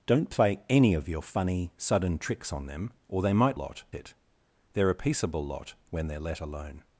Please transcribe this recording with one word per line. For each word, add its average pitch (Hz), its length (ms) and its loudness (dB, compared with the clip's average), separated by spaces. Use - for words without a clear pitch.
Don't 135 240 4
play 101 300 2
any 123 240 8
of 76 140 0
your 80 140 -4
funny, 92 560 -2
sudden 90 400 0
tricks - 340 -6
on 71 140 -6
them 76 260 -10
or 95 140 -2
they 98 120 2
might 120 260 2
lot - 300 -10
it. - 200 -14
They're 98 160 4
a 92 40 2
peaceable 82 500 -2
lot 69 300 -8
when 80 180 -2
they're 73 120 -6
let 78 200 -6
alone." 73 420 -10